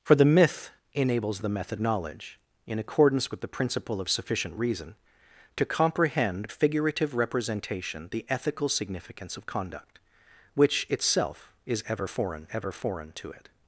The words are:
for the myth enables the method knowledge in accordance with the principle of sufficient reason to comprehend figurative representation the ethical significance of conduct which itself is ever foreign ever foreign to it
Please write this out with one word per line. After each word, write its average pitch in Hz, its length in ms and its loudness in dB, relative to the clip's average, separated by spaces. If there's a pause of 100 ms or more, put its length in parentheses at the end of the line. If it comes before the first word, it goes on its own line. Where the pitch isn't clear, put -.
for 151 120 8
the 139 100 8
myth 156 460 6 (220)
enables 120 460 0
the 104 100 -2
method 101 300 -4
knowledge 101 580 -4 (280)
in 110 120 -4
accordance 135 520 4
with 104 100 -10
the - 140 -8
principle 117 480 -4
of 90 80 -4
sufficient 110 460 -2
reason 104 400 -2 (600)
to 135 100 2
comprehend 139 840 2
figurative 151 640 0
representation 107 960 -2
the 113 200 -4
ethical 143 400 -2
significance 92 680 -6
of - 100 -14
conduct - 540 -8 (540)
which - 360 4
itself - 640 -2 (140)
is 113 220 -4
ever 98 200 -4
foreign 87 460 -4
ever 101 200 -4
foreign 82 400 -6
to - 180 -12
it - 180 -18 (180)